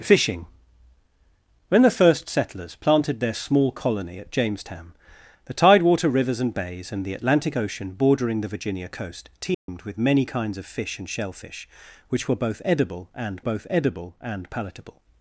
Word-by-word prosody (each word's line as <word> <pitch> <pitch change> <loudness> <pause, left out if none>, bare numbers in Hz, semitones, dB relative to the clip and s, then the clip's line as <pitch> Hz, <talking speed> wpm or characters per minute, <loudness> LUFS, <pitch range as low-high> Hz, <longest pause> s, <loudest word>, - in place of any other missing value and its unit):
Fishing 90 - +4 1.2
When 210 +7 +7
the 250 - +8
first 165 -4 +5
settlers 95 - -4
planted 150 -4 +2
their 115 -2 -2
small 140 +3 +2
colony 100 -9 -4
at 100 - -15
Jamestown, 100 -8 -4 0.5
the - - -9
tidewater 175 -3 +7
rivers 130 -2 0
and 125 -3 -2
bays 90 -1 -7
and 100 -2 -5
the 95 - -5
Atlantic 145 +8 +1
Ocean 100 -4 -4
bordering 120 0 +2
the 105 - -5
Virginia 100 -4 -7
coast - - -11
teemed 90 -1 -6
with 105 +1 -10
many 135 +2 +4
kinds 110 -6 -5
of 95 - -10
fish - - -6
and - - -12
shellfish - - -8 0.4
which - - -2
were - - +2
both 110 -3 -4
edible 135 - -1
and 105 -7 -8
both 110 -1 -5
edible 105 - -2
and 100 -7 -9
palatable. 100 -6 -10
115 Hz, 160 wpm, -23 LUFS, 95-140 Hz, 1.2 s, the